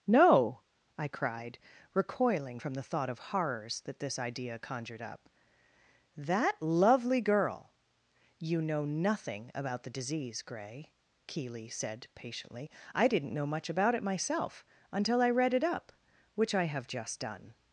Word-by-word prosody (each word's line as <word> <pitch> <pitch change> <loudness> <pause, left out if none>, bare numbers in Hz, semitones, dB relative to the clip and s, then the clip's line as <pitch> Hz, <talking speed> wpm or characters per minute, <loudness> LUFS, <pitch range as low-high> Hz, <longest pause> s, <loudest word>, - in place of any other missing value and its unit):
"No!" 295 - +8 0.4
I 150 - -3
cried, 120 -2 -5 0.3
recoiling 190 - +1
from 130 +3 -6
the 135 -2 -6
thought 145 -6 -2
of 125 - -5
horrors 130 - -2
that - - -11
this 140 -4 -3
idea 120 -1 -5
conjured 115 -1 -9
up. 115 - -12 0.9
"That 165 +3 +1
lovely 240 +10 +5
girl," 205 -2 +1 0.7
"You 165 -1 -1
know 150 -1 -1
nothing 155 - -2
about 125 -3 -5
the 130 - -9
disease, 130 -2 -5
Gray," 115 +6 -12 0.3
Keeley 120 -7 -8
said, 110 0 -6
patiently. 120 +3 -10 0.2
"I 225 - +5
didn't 210 - +1
know 145 -1 -2
much 155 +3 -4
about 200 +8 +4
it 235 - -1
myself, 200 - -2 0.3
until 225 +5 +2
I 245 - +6
read 255 +1 +4
it 255 - +3
up, 345 +2 -1 0.4
which 220 -1 +2
I 185 - +3
have 140 -6 -4
just - - -6
done. - - -9
155 Hz, 150 wpm, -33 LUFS, 125-205 Hz, 0.9 s, No